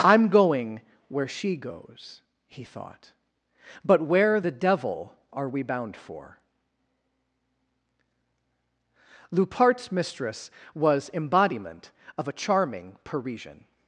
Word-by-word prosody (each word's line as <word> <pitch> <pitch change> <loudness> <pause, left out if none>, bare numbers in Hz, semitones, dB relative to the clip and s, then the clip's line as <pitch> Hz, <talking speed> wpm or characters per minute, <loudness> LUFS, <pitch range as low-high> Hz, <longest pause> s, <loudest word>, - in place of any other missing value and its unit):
"I'm 215 +4 +8
going 140 - +3 0.3
where 140 0 -3
she 195 +6 -4
goes," 130 -5 -15 0.3
he - - -17
thought. - - -17 0.7
"But 190 -4 +6
where 200 +7 +4
the 175 -4 -2
devil 185 0 -2 0.2
are 135 0 -5
we 135 +1 -4
bound 125 -6 -6
for?" - - -17 2.9
Loupart's 245 +6 +2
mistress 175 -10 -5 0.2
was 150 -3 +1
embodiment 150 - 0 0.3
of 145 - -6
a - - -5
charming 180 - -2
Parisian. 130 -6 -9
160 Hz, 100 wpm, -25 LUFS, 130-190 Hz, 2.9 s, I'm